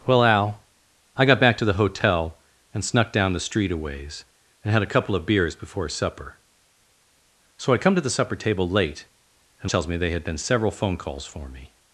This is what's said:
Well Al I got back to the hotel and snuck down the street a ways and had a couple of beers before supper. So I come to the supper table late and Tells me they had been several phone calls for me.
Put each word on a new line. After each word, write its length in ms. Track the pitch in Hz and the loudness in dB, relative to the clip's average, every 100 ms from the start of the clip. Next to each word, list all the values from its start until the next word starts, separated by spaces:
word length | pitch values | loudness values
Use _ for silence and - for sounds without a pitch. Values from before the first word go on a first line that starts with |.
| - | 4
Well 160 | 127 | 4
Al 380 | 120 104 104 107 _ _ _ _ _ | 6 4 2 -4 _ _ _ _ _
I 100 | - | 2
got 140 | 135 120 | 4 6
back 200 | 127 107 | 6 4
to 60 | |
the 120 | 110 95 | 0 2
hotel 640 | 101 - 110 87 82 - _ _ _ | 0 2 0 2 -2 -10 _ _ _
and 100 | 107 | -8
snuck 280 | 92 123 110 | -2 0 0
down 220 | 110 95 | 0 0
the 60 | 87 | 0
street 320 | - 117 98 | -4 -2 -2
a 60 | 82 | -4
ways 480 | 78 69 71 - _ _ _ _ | -6 -10 -14 -16 _ _ _ _
and 100 | 107 | 0
had 80 | 110 | 0
a 100 | 98 | 2
couple 240 | 131 - | 0 0
of 120 | 95 82 | -4 0
beers 280 | 104 82 | 0 0
before 320 | - - 98 82 | -4 -12 -8 -8
supper. 480 | - 90 - 73 - _ _ _ _ _ _ _ _ _ _ _ | -4 -6 -6 -20 -20 _ _ _ _ _ _ _ _ _ _ _
So 160 | _ - | _ 0
I 60 | 120 | 2
come 160 | 185 | 4
to 80 | 185 | 2
the 80 | 139 | -2
supper 260 | - 123 | -2 -4
table 320 | 98 113 95 90 | -2 -2 0 0
late 380 | 101 82 76 - _ _ _ _ _ | 0 0 -4 -20 _ _ _ _ _
and 100 | 95 | -2
Tells 220 | 92 78 | -2 -2
me 80 | 85 | -2
they 160 | 87 | -2
had 100 | 82 | -2
been 140 | 80 78 | -6 -8
several 340 | - 123 107 | -2 0 0
phone 260 | - 104 87 | -2 -4 -4
calls 300 | - 69 - | -8 -12 -14
for 220 | - 71 | -14 -14
me. 220 | 65 65 _ _ | -16 -20 _ _